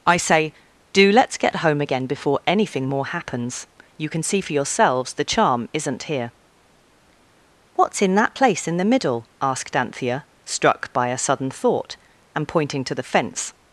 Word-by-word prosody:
I 175 0 +6
say, 155 -3 +3 0.4
do 195 0 +8
let's 255 +5 +5
get - - 0
home 155 -3 +2
again 135 -3 -2
before 145 0 -1
anything 175 -9 +1
more 135 0 -2
happens. 125 -8 -6 0.3
You 155 -1 -6
can 165 +1 -4
see 195 +4 0
for 165 - -8
yourselves 130 -3 +2
the 145 - -2
charm 145 - +2
isn't 150 -3 -4
here." 125 -7 -5 1.4
"What's 370 - +2
in 190 -2 +4
that 215 +3 +3
place 260 - +2
in 165 +2 -2
the 200 +6 +2
middle?" 120 - 0
asked 135 -1 -2
Anthea, 130 +3 -2 0.2
struck - - +1
by 125 -1 +1
a 125 -1 -3
sudden 135 -1 0
thought, - - -1 0.4
and 150 0 -3
pointing 145 -5 -1
to - - -4
the - - -5
fence. - - -1
145 Hz, 170 wpm, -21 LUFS, 130-175 Hz, 1.4 s, do